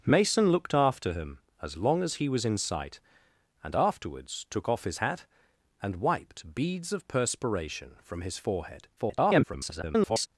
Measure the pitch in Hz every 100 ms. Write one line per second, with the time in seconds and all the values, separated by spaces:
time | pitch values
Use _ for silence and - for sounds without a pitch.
0 | - 156 208 - 202 175 - 143 139 -
1 | 92 85 76 67 _ _ 76 73 117 165
2 | 175 - 143 131 113 104 - 80 69 -
3 | _ _ _ _ _ _ 78 82 196 -
4 | - 65 67 - - 104 - 117 98 -
5 | 113 175 - _ _ _ _ _ 101 90
6 | 135 160 - - 82 76 165 185 170 202
7 | - 131 120 - 123 98 78 - 64 -
8 | - 85 92 - - 92 80 - - _
9 | 110 - 180 185 139 - - - 82 214
10 | 196 113 -